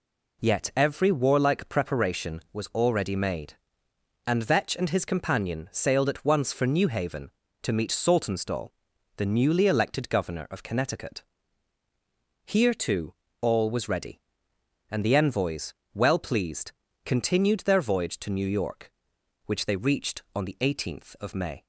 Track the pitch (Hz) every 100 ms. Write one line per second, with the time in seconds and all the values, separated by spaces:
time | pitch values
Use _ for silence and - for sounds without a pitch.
0 | _ _ _ _ 113 101 - - 151 143
1 | 190 151 127 143 143 139 - 147 135 131
2 | 98 87 87 80 - 104 98 113 120 107
3 | 95 98 98 87 73 - _ _ _ _
4 | _ _ - 120 107 165 - - 175 180
5 | - 185 - 131 92 80 85 - 139 131
6 | 139 - 143 151 135 - 127 156 196 110
7 | 87 73 69 _ _ _ - 113 113 -
8 | - 156 - 92 - 69 55 _ _ _
9 | _ - 101 110 139 175 202 139 104 -
10 | 123 104 90 82 - 92 - 117 135 110
11 | - - _ _ _ _ _ _ _ _
12 | _ _ _ _ - 208 240 226 - 95
13 | 80 _ _ _ 120 113 110 117 - 90
14 | - - _ _ _ _ _ _ _ 110
15 | 104 135 151 113 87 80 - - _ 101
16 | 123 165 - 117 85 76 - _ _ _
17 | - 127 - 185 196 214 - 190 120 95
18 | 87 - - 98 98 101 80 - - _
19 | _ _ _ _ - 104 - 98 120 143
20 | - - _ 104 95 - 135 139 95 73
21 | - - 101 98 87 69